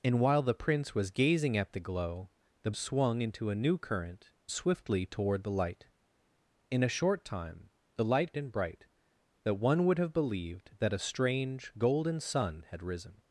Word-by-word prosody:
And 125 -2 +4
while 140 +4 +6
the 120 -4 +2
Prince 150 +2 0
was 100 -3 0
gazing 140 - +4
at 100 -1 -1
the 95 - -6
glow, 90 +1 -5 0.3
the 110 - -1
swung 125 -1 +1
into 110 -1 -3
a 100 - -1
new 150 - +3
current, 90 - -6
swiftly 110 - 0
toward 100 -1 -1
the 105 - -4
light. 95 -3 -2 0.8
In 125 0 +2
a 125 - +4
short 180 +9 +1
time 85 -5 -9 0.2
the 115 - +1
light 135 +8 +2
and 145 -3 -5
bright 100 -7 -4 0.6
that 105 -1 +1
one 135 - +4
would 180 -1 +5
have 175 -2 0
believed 100 - -3
that 110 -2 +2
a 100 - -1
strange, 130 +1 -1
golden 155 +7 +2
sun 90 - -2
had 85 - -11
risen. 90 +3 -8
115 Hz, 175 wpm, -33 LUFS, 95-140 Hz, 0.8 s, while